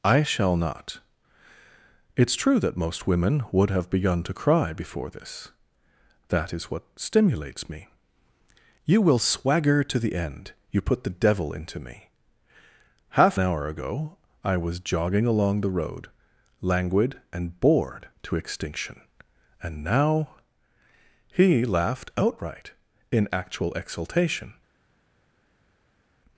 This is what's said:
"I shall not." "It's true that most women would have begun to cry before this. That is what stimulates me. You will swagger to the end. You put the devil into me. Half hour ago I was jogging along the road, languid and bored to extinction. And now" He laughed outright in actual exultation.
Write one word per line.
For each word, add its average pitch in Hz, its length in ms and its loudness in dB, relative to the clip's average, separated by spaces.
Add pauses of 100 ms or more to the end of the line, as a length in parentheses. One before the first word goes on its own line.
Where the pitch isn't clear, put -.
"I 123 200 4
shall 92 340 2
not." - 420 -4 (1160)
"It's - 260 2
true 269 180 4
that 110 160 0
most 82 300 -4
women 95 460 2
would 95 180 4
have 92 220 0
begun 92 320 2
to 92 100 -8
cry 143 400 2
before 73 380 -8
this. - 400 -16 (800)
That 82 240 -2
is - 180 -10
what 82 120 -8 (120)
stimulates 104 760 0
me. 76 180 -14 (960)
You 190 160 4
will 160 200 6
swagger 143 640 2
to - 160 -2
the 113 160 -2
end. 85 380 -8 (180)
You 101 100 0
put - 220 -2
the 92 120 -6
devil 101 380 2
into 82 260 -10
me. 62 300 -16 (1000)
Half 175 300 4
hour 85 280 0
ago 87 500 -6 (260)
I 95 140 0
was 85 220 -4
jogging 92 480 0
along 104 340 2
the 98 140 -2
road, 85 340 -6 (520)
languid 90 600 0 (100)
and 87 300 -6
bored 127 460 0 (160)
to - 120 -4
extinction. - 640 -8 (640)
And 78 220 -8
now" 147 540 0 (960)
He 170 320 4
laughed 98 520 -2
outright - 540 -4 (400)
in 107 200 2
actual 90 460 -4
exultation. 120 760 -4 (1800)